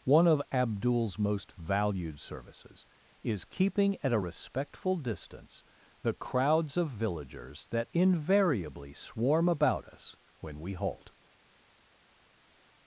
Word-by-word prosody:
One 155 +6 +7
of 155 -4 +5
Abdul's 120 -3 +1
most 105 -1 -1
valued 90 -3 -2
services - - -13 0.3
is 105 -5 -2
keeping 200 +1 +1
at 135 -5 +2
a 110 - +3
respectful 135 - -3
distance 125 - -8 0.4
the - - +1
crowds 150 +4 +1
of 165 -5 +1
villagers 75 - -6
that 115 0 -1
invariably 165 - +2
swarm 150 - +1
about 155 -4 +2
us - - -14 0.2
when 75 -2 -9
we 90 +5 -6
halt. 90 - -5
120 Hz, 110 wpm, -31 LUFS, 95-160 Hz, 0.4 s, One